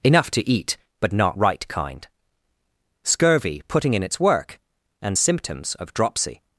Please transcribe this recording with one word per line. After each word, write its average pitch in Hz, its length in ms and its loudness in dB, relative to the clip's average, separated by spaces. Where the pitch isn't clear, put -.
Enough 151 280 4
to - 180 -2
eat - 280 -2
but - 120 0
not 101 280 0
right 98 320 0
kind. 69 380 -8
Scurvy 135 640 2
putting 143 260 0
in 98 100 0
its - 160 -6
work, 165 400 0
and 98 180 -2
symptoms - 600 -4
of - 180 -12
dropsy. - 480 -2